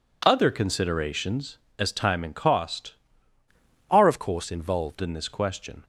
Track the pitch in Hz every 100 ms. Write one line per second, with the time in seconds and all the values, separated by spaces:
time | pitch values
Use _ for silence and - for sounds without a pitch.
0 | _ _ 170 254 165 - 98 - 90 82
1 | 76 71 92 127 139 - _ - 101 -
2 | 107 90 82 78 156 113 85 - - _
3 | _ _ _ _ _ _ _ _ _ 196
4 | 190 135 - 85 - 85 82 90 78 -
5 | 87 80 - - 101 90 - -